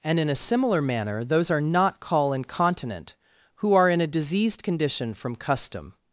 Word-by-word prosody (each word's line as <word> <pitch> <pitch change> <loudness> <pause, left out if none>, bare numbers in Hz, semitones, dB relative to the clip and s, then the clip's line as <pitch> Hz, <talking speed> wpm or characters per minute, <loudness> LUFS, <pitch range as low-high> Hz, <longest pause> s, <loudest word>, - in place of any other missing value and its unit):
And 160 +2 +1
in 155 -2 0
a 140 - 0
similar 235 - +1
manner 115 -5 -3
those 160 +7 +1
are 155 -3 +2
not 180 +5 +2
call 145 -4 +1
incontinent, 130 - -3 0.4
who 210 -1 +1
are 185 -1 +7
in 170 -1 +2
a 165 - +1
diseased 185 +9 -2
condition 150 - -2
from 120 +5 -8
custom. - - -5
155 Hz, 175 wpm, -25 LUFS, 130-180 Hz, 0.4 s, are